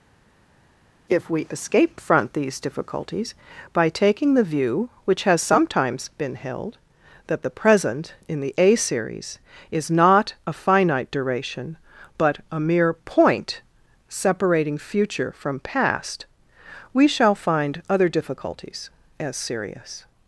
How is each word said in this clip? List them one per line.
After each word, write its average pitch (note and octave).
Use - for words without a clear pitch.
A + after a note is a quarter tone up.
If F3
we D#3
escape -
front C#3+
these C3+
difficulties -
by E3
taking G#3
the B3
view, D3+
which F#3
has F3
sometimes C#3
been C3
held, C3
that D#3
the B2+
present E3
in D3+
the C#3
A F#3+
series A#2+
is D#3+
not F3+
a E3
finite F3+
duration, C3
but D3+
a D#3+
mere E3+
point, -
separating E3+
future G3+
from C#3
past, -
we C#4
shall A3
find D#3
other F#3+
difficulties -
as C#3
serious. -